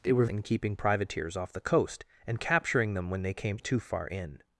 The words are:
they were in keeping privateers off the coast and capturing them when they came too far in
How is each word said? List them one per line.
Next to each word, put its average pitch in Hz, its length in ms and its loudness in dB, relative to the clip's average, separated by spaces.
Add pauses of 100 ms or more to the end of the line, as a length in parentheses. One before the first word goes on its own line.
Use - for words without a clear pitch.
they 127 100 4
were 123 120 6
in 104 160 -2
keeping 107 340 0
privateers 98 600 0
off 92 160 -4
the 95 80 -8
coast - 440 0 (220)
and 113 140 -4
capturing 120 540 2
them 90 160 -2
when 92 120 -2
they 95 120 -2
came 104 240 -4
too 123 220 0
far 87 280 -4
in 85 320 -8 (200)